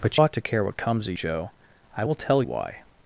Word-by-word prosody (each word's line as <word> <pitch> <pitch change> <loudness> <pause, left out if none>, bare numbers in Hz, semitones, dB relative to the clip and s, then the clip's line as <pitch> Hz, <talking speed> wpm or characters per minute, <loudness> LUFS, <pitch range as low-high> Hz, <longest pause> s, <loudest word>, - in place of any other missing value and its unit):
"But - - +2
ought 155 0 +7
to 115 - -2
care 110 -3 0
what - - -4
comes 115 -3 0
of 90 - -3
Joe. 80 -2 -4 0.4
I - - -1
will 155 - +1
tell 135 -2 +3
why. 120 - -5
115 Hz, 235 wpm, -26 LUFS, 95-135 Hz, 0.4 s, ought